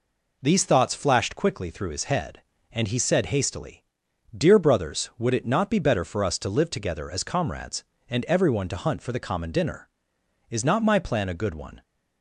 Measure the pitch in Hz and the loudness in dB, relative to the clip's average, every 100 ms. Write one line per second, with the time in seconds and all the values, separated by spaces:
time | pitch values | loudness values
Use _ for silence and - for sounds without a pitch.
0 | _ _ _ _ 131 185 - 143 120 - | _ _ _ _ 2 2 4 4 4 0
1 | 143 123 - - 202 190 90 - 92 73 | 2 2 2 -2 -2 -2 -10 -6 -6 -6
2 | - 139 65 - _ _ _ 117 110 120 | -2 -2 -2 -16 _ _ _ -4 -2 -2
3 | - 151 98 139 - - 64 - _ _ | 2 0 2 -2 -2 -6 -14 -18 _ _
4 | _ _ _ 104 151 208 151 110 78 80 | _ _ _ 2 6 8 6 2 0 -6
5 | - - 117 127 - 139 202 220 147 101 | -10 -2 0 0 0 -2 0 0 2 2
6 | 82 104 95 - 101 110 165 - 95 80 | 0 0 0 -2 -2 0 -2 -2 -6 -6
7 | 71 92 - 180 151 67 64 - _ _ | -6 -8 -4 -2 -2 -6 -10 -12 _ _
8 | _ 123 - 180 185 110 92 92 160 127 | _ -6 0 2 2 2 -2 -4 -4 -4
9 | - 117 - 90 82 82 156 - - _ | -6 -8 -4 -4 -2 -2 -2 -6 -16 _
10 | _ _ _ _ _ 113 127 214 220 208 | _ _ _ _ _ -2 0 2 2 2
11 | - 113 95 87 104 80 69 - _ _ | 2 -2 -2 -2 -4 -6 -14 -18 _ _
12 | _ _ | _ _